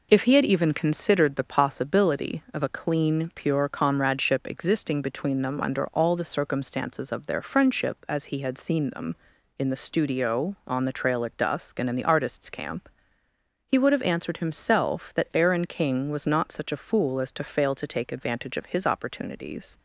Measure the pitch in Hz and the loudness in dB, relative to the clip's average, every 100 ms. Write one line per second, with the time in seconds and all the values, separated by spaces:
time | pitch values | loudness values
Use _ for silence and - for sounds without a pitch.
0 | _ 208 - 277 - 185 165 147 151 156 | _ 6 8 6 6 4 4 2 0 0
1 | - 185 147 139 127 - 143 - 147 196 | 2 4 4 2 0 2 2 0 0 2
2 | 190 139 135 160 - 151 135 - - 165 | 2 0 -4 -8 -8 -4 -4 -4 -2 2
3 | 156 156 165 - 147 139 143 - 143 139 | 2 2 -2 -2 0 2 0 2 2 4
4 | 135 135 - 135 - - 170 214 - 147 | 2 0 0 0 -2 -4 -2 -2 0 -2
5 | 139 - 143 135 131 147 147 135 139 - | -4 -4 -2 0 -2 -2 -2 -2 -2 0
6 | 170 175 170 - 143 139 139 135 127 - | 0 0 -2 -4 -2 -4 -4 -4 -4 -6
7 | 135 113 - 78 - 277 269 - 127 - | -6 -6 -4 -6 0 2 2 2 -4 -6
8 | - 147 - 139 139 131 - 165 139 - | -6 -6 -4 -6 -6 -6 -2 0 -2 -4
9 | - 175 _ _ _ - 135 131 - 165 | -8 -8 _ _ _ -4 -4 -4 -4 -2
10 | 147 127 123 117 170 196 - 127 131 - | 0 0 0 0 -2 -6 -4 -2 -2 0
11 | 131 123 117 - 87 131 - - 123 123 | 0 0 -4 -2 -2 -2 -6 -4 -2 -2
12 | - 160 123 - - - 73 185 - _ | 2 2 0 -8 -16 -12 -8 -10 -12 _
13 | _ _ _ _ _ _ _ 262 277 277 | _ _ _ _ _ _ _ 4 4 4
14 | 185 170 - 156 165 - - 214 95 76 | 2 0 -2 -4 -4 -4 2 2 2 -2
15 | - - - 156 175 180 175 - 151 131 | -4 -4 0 2 4 2 -2 -2 0 0
16 | 143 147 147 156 - - - 147 - 220 | -2 -2 2 0 0 -6 -6 -8 0 0
17 | 143 131 131 - 147 - 139 135 147 120 | 2 0 -4 -6 -4 0 0 0 -4 -4
18 | 123 135 127 117 123 - - 180 185 - | -4 -6 -6 -6 -6 -8 -4 -2 -2 -2
19 | 127 - - - 71 80 - - | -6 -8 -10 -8 -10 -10 -12 -20